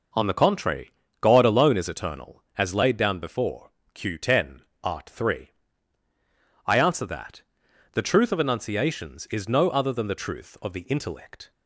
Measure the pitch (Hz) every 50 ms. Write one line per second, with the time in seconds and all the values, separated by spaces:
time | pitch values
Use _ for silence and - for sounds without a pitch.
0 | _ _ _ 110 107 98 92 - 147 190 208 - - 87 73 67 64 - _ _
1 | _ _ _ _ - 107 120 127 120 117 107 120 143 156 123 95 85 - 85 -
2 | - 85 73 67 62 62 - _ _ _ _ - 101 90 90 104 123 131 120 104
3 | 107 101 95 90 82 - - 127 123 95 64 60 - - _ _ _ _ _ -
4 | - 101 85 - - - 127 117 80 67 67 64 _ _ _ _ - 95 82 73
5 | - - _ - 113 113 82 64 - _ _ _ _ _ _ _ _ _ _ _
6 | _ _ _ _ _ _ _ _ _ _ _ _ _ - 101 120 147 180 165 -
7 | 120 87 80 64 55 - - - _ _ _ _ _ _ _ _ _ _ _ 120
8 | - - - 208 240 233 196 165 151 135 120 110 - - 101 101 127 160 - -
9 | 90 73 65 - - _ - 110 95 101 117 139 175 185 - 139 131 135 123 117
10 | 110 101 95 - - - 78 60 - - - - - 104 87 92 87 - 135 147
11 | - - 78 - - _ - _ - _ _ _ _